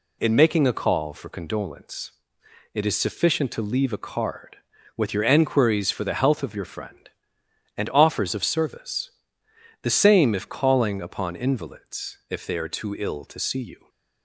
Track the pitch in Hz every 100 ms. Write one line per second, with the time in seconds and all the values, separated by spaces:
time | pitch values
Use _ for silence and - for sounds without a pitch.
0 | _ _ 113 113 160 165 135 - 113 85
1 | 76 73 85 - 80 107 92 73 - -
2 | - _ _ _ _ - _ 110 104 -
3 | - - 170 - 131 - 104 127 135 113
4 | - - 107 - - - _ _ - -
5 | 107 104 110 147 156 147 120 104 95 -
6 | 98 87 135 151 120 101 92 - - -
7 | - _ _ _ _ _ _ - 104 139
8 | 156 - 95 104 - - 156 - - -
9 | - _ _ _ _ _ - _ 120 -
10 | 208 202 131 98 - - 135 135 107 98
11 | 85 - 90 87 127 123 76 - _ -
12 | - - _ 90 - 85 80 - 104 101
13 | 101 73 - - - 135 110 - _ _
14 | _ _